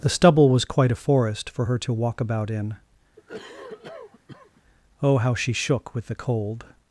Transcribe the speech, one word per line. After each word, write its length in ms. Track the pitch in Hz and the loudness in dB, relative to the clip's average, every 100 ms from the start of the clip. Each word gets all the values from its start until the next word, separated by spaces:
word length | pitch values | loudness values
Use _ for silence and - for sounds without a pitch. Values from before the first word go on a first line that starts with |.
The 80 | 143 | -2
stubble 400 | - 180 156 143 | 6 6 8 6
was 160 | 127 | 6
quite 260 | - - 131 | 2 2 2
a 40 | |
forest 560 | 113 - 139 110 107 - | 0 2 2 2 -4 -10
for 140 | - | -6
her 140 | 120 123 | -2 -2
to 120 | - | -2
walk 300 | 113 117 - | -2 -2 -4
about 280 | 113 110 107 | -4 -4 -4
in; 280 | 107 104 107 _ _ _ - _ - - - 523 440 - 659 453 _ _ - 523 _ _ _ _ _ | -4 -6 -8 _ _ _ -20 _ -16 -14 -18 -16 -16 -16 -18 -20 _ _ -20 -20 _ _ _ _ _
oh, 140 | 143 135 | 0 2
how 180 | 123 | 2
she 200 | 120 - | 0 -2
shook 400 | 117 - 127 - | -4 -2 -2 -2
with 140 | 117 - | -10 -8
the 80 | |
cold! 500 | 113 - 113 104 113 - - _ | -8 -4 -4 -4 -8 -14 -20 _